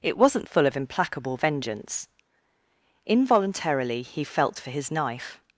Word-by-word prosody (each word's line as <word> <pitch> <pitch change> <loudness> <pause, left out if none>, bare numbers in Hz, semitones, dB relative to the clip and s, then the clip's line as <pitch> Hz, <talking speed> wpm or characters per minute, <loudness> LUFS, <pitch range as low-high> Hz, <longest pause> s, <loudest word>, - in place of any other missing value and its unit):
It - - -1
wasn't 260 -3 +5
full - - +4
of 135 - +2
implacable 135 -1 -3
vengeance. 130 -8 -2 1.0
Involuntarily 195 - +2
he 135 +4 -6
felt - - 0
for 130 - -10
his 145 +2 -5
knife. 145 -6 -4
145 Hz, 130 wpm, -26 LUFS, 130-185 Hz, 1.0 s, wasn't